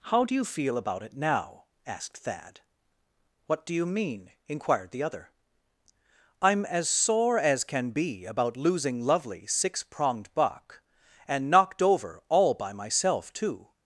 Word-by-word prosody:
"How 235 +2 +3
do 255 - -4
you 265 -1 +1
feel 140 - -2
about 120 - -4
it 110 - -15
now?" 155 +2 -2 0.2
asked - - -9
Thad. - - -10 0.9
"What 155 0 -2
do 170 - -6
you 170 0 0
mean?" 180 - -4 0.2
inquired 145 - -1
the 135 - -5
other. 160 - -7 1.1
"I'm 200 +2 +4
as 170 -4 -1
sore 230 +1 +4
as 140 - +3
can 125 -3 -3
be 130 - -3
about 120 -1 -2
losing 140 -5 0
lovely 150 +7 0
six 190 - +1
pronged 125 -9 -3
buck, - - -1 0.5
and 140 0 -2
knocked 190 +2 +6
over 190 -1 +2
all - - +6
by 100 - -8
myself, 105 - 0
too. 215 - -5
155 Hz, 150 wpm, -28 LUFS, 125-190 Hz, 1.1 s, knocked